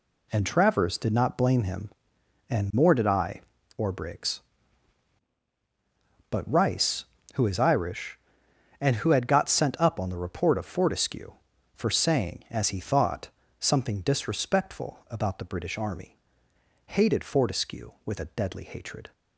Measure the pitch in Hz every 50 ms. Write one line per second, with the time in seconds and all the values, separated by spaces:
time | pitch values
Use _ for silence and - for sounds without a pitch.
0 | _ _ _ _ _ _ - 107 95 - - 170 190 214 208 - 92 87 - -
1 | - 110 107 120 123 127 - - 123 127 131 123 104 90 92 90 98 104 _ _
2 | _ _ _ _ _ _ _ _ _ _ 123 104 101 98 98 117 151 180 156 123
3 | 107 104 98 98 87 90 - - - _ _ _ _ _ _ - 113 98 92 -
4 | 80 85 90 - - - - - _ _ _ _ _ _ _ _ _ _ _ _
5 | _ _ _ _ _ _ _ _ _ _ _ _ _ _ _ _ _ _ _ _
6 | _ _ _ _ _ _ - 101 - - 127 165 196 139 - 95 - - - -
7 | - _ _ _ _ - - - 123 101 95 104 127 165 156 104 85 87 - -
8 | - - - _ _ _ _ _ _ _ _ _ _ _ _ _ 143 143 123 107
9 | - 165 156 131 120 120 147 143 - - - - 156 139 - - 165 165 - -
10 | 92 92 90 87 90 85 - - - 170 127 92 85 - - 175 185 175 - -
11 | - - - - - - - _ _ _ _ _ _ _ _ - - 107 - -
12 | - 165 160 135 95 82 - - - _ - 113 101 - - 92 - - 135 143
13 | 123 90 80 - - - _ _ _ _ _ _ - - 147 139 120 - 104 101
14 | 87 - 143 - - - 107 - - - - 196 185 - - - - - - -
15 | _ _ 117 104 113 98 92 - 95 - - 87 - 92 - - 110 107 87 -
16 | - - _ _ _ _ _ _ _ _ _ _ _ _ _ _ _ - - -
17 | 214 220 127 - - - - 139 127 104 - - - - - 120 117 113 - _
18 | _ 107 104 - - 85 _ - 104 92 - 95 87 - - - - - - -
19 | - - _ _ _ _ _